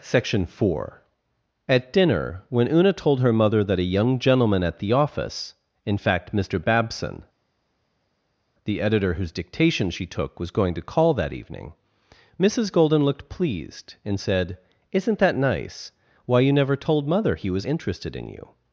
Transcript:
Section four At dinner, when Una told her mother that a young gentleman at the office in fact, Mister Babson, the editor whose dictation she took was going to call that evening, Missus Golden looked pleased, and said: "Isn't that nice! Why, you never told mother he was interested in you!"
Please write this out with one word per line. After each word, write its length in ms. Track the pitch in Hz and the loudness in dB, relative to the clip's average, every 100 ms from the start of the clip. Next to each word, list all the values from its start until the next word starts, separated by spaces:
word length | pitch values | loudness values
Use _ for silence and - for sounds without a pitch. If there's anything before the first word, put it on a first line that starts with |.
Section 440 | - 127 - 107 85 | 0 -2 0 -2 -2
four 560 | - 104 73 50 - _ _ _ _ _ _ - | -2 0 0 -6 -14 _ _ _ _ _ _ 0
At 240 | 127 - | 0 2
dinner, 480 | 190 180 92 64 90 _ | 2 4 2 -2 -10 _
when 180 | 120 120 | 0 4
Una 240 | 160 190 | 4 4
told 280 | - 156 135 | 2 0 2
her 120 | 127 | 4
mother 320 | 113 107 107 | 4 4 4
that 160 | 101 92 | 2 0
a 160 | 90 | 2
young 220 | 95 117 127 | 2 2 2
gentleman 460 | 135 131 113 95 | 2 4 4 2
at 160 | 87 - | 0 -2
the 140 | 101 | 0
office 600 | 123 147 - 62 - - _ _ _ | 0 0 -2 -8 -10 -16 _ _ _
in 160 | - 101 | -4 -2
fact, 320 | 110 90 - | 0 -2 -2
Mister 260 | 107 92 92 | -4 -2 -2
Babson, 640 | 95 113 113 - - - - _ _ _ _ _ _ _ _ _ _ _ _ _ | 2 0 0 -6 -10 -10 -20 _ _ _ _ _ _ _ _ _ _ _ _ _
the 160 | - 98 | -6 -2
editor 340 | 104 107 95 | 0 2 0
whose 160 | 87 87 | -2 -6
dictation 600 | - - - 165 - 95 | -8 -10 0 0 0 -4
she 140 | - 90 | -4 -8
took 340 | - 69 - | -6 -8 -8
was 100 | 87 | -6
going 240 | - 92 | -2 -2
to 80 | 85 | -2
call 320 | - - 165 | -4 0 2
that 180 | 131 73 | 0 -4
evening, 400 | 65 - 50 60 - _ _ _ _ _ - | -8 -12 -14 -14 -18 _ _ _ _ _ -2
Missus 340 | 190 254 208 | 0 0 -2
Golden 340 | 175 156 156 | 2 4 4
looked 240 | 143 135 - | 2 -2 -10
pleased, 680 | - 175 90 64 - - - | -4 -4 -4 -8 -16 -20 -14
and 140 | 104 98 | -6 -4
said: 400 | - 95 87 87 _ _ _ | 0 0 -2 -8 _ _ _
"Isn't 300 | 190 226 208 | -4 -2 2
that 160 | 185 104 | 2 2
nice! 560 | 135 82 50 - - _ _ _ - | -2 -2 -6 -14 -20 _ _ _ 0
Why, 140 | 123 | 2
you 120 | 135 | 4
never 240 | 143 135 139 | 4 2 0
told 320 | - 151 143 | 0 0 0
mother 280 | 185 202 80 | 0 0 -2
he 140 | 98 | -2
was 160 | 95 | -4
interested 520 | 104 165 - 90 - 62 | -2 -4 -4 -6 -8 -10
in 120 | 57 | -12
you!" 220 | 50 - _ _ | -14 -20 _ _